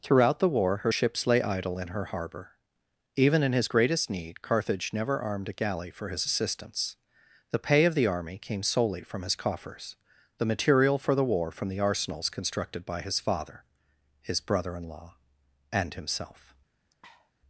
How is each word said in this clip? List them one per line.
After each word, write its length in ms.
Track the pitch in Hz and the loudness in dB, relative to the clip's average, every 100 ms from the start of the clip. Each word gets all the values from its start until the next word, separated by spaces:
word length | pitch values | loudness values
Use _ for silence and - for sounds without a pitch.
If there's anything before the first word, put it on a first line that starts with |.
Throughout 360 | - 131 123 151 | 6 6 6 4
the 100 | 185 | 2
war 280 | 131 92 101 | 4 2 2
her 160 | 120 | 0
ships 360 | - 120 - - | 2 0 0 2
lay 160 | 120 | 4
idle 360 | 104 95 92 90 | 2 -2 -2 -4
in 100 | 87 | -6
her 180 | 101 95 | -6 -4
harbour. 460 | 90 82 - - _ _ _ _ _ _ - | -4 -6 -10 -16 _ _ _ _ _ _ 4
Even 260 | 135 156 | 4 6
in 100 | 139 | 4
his 160 | 123 110 | 2 2
greatest 440 | 117 123 160 - | 4 4 0 -2
need 320 | 95 82 85 | -6 -8 -14
Carthage 500 | - 113 104 95 - | 0 0 0 -4 -2
never 300 | 107 117 139 | -4 -2 -2
armed 260 | 110 101 98 | -2 -4 -6
a 60 | |
galley 360 | - 107 90 87 | -4 -4 -2 -6
for 200 | - 101 | -8 -8
his 160 | 87 - | -4 -4
assistance. 720 | - 104 - - - - - _ _ _ _ _ | -2 -4 -6 -8 -8 -8 -10 _ _ _ _ _
The 80 | - | -4
pay 260 | - 147 170 | 4 4 4
of 80 | |
the 140 | 156 113 | 4 2
army 300 | 90 82 95 | 0 -4 -10
came 260 | - 104 | -6 -4
solely 400 | 98 - 113 90 | -2 0 0 -2
from 180 | - 98 | -8 -8
his 140 | 90 - | -6 -2
coffers, 600 | 107 82 - - - - _ _ _ _ | -2 -4 -10 -16 -18 -20 _ _ _ _
the 80 | 113 | -2
material 520 | 110 - 135 135 139 | 2 4 6 6 2
for 180 | - 139 | 0 2
the 80 | |
war 280 | 131 92 82 | 2 0 0
from 180 | - 98 | -4 -6
the 100 | 95 | 0
arsenals 480 | 101 98 - 78 - | 0 0 -4 -6 -6
constructed 560 | - 95 - 90 87 | -6 -6 -4 -6 -8
by 160 | 90 87 | -6 -6
his 200 | 95 - | -4 -4
father, 440 | - 87 73 - _ _ _ _ _ _ | -2 -2 -4 -14 _ _ _ _ _ _
his 220 | - 90 | -6 -6
brother 340 | - 98 87 87 | 0 0 0 -8
in 80 | |
law, 320 | 85 78 85 _ _ _ _ _ _ | -10 -12 -16 _ _ _ _ _ _
and 220 | 104 85 | -2 -2
himself. 600 | 92 78 - - - - _ _ _ _ _ - - _ _ | -6 -8 -8 -8 -14 -20 _ _ _ _ _ -20 -20 _ _